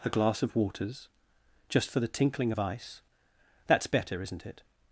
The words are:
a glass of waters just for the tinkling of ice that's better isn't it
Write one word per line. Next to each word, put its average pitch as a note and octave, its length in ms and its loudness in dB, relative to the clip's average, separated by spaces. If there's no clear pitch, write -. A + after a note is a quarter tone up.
a A#2+ 60 0
glass A2 320 4
of A#2+ 140 -2
waters G#2+ 520 -2
just - 200 2
for - 100 0
the A#2 80 0
tinkling C3+ 440 0
of A2 100 -2
ice G2 420 -6
that's - 200 4
better G2 360 -2
isn't F#2 240 -8
it - 160 -14